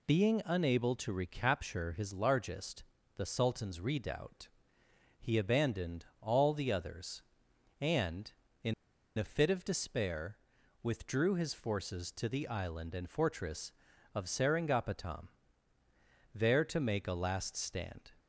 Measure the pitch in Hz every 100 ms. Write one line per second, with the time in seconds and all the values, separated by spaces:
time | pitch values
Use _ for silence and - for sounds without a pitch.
0 | - 156 208 226 - 180 156 123 120 127
1 | - 92 90 - 123 143 - 90 85 85
2 | 101 95 113 135 92 85 - - - _
3 | _ - 98 - 127 - 104 85 104 147
4 | 95 64 - _ - _ _ _ _ _
5 | _ _ - 113 98 127 147 95 85 85
6 | - _ 110 123 147 151 131 95 85 80
7 | - - _ _ _ _ _ _ 147 165
8 | 90 85 104 _ _ _ 113 113 _ _
9 | _ 110 104 - 156 185 190 175 - 135
10 | 95 80 85 - _ _ _ _ 117 113
11 | - 127 175 180 160 - 117 101 - 90
12 | 87 - 113 135 151 110 92 82 82 90
13 | 87 - 160 - 85 76 - _ _ _
14 | _ 107 92 - 131 165 160 123 107 98
15 | 90 78 82 _ _ _ _ _ _ _
16 | _ _ _ 104 113 135 160 170 123 101
17 | - 87 90 95 - - - 92 87 -
18 | - -